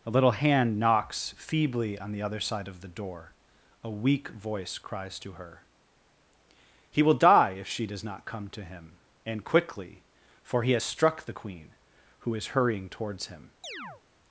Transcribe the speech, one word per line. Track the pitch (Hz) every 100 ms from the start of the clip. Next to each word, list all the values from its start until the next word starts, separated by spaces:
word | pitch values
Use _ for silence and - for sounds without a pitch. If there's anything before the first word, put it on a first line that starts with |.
A | -
little | 120 131
hand | 101 147 139 120 107
knocks | 113 110 - - - -
feebly | - 160 151 120 110 98
on | 101
the | 104
other | 104 104
side | - 107 98
of | 90
the | 92
door; | 87 101 87 82 _ _ _ _ _
a | 117
weak | 104 123 139 -
voice | 107 107 104 90 -
cries | - 101 95 -
to | 101
her. | 90 87 85 _ _ _ _ _ _ _ _ _ _ _ _ _
He | 147
will | 151
die | 151 170 196 113 95
if | 92
she | -
does | 107 104
not | 107 92
come | - 110 101
to | -
him, | 90 90 82 87 _ _ -
and | 113
quickly; | - 170 170 - 87 85 _ _ _ _
for | - 123
he | 123
has | 120
struck | - - 160 160
the | -
Queen, | - 104 87 78 _ _ _ _ _
who | 120
is | 110 -
hurrying | 135 123 104 95
towards | - 107 95 -
him. | 82 58 _ 605 392 - 640 _ _ _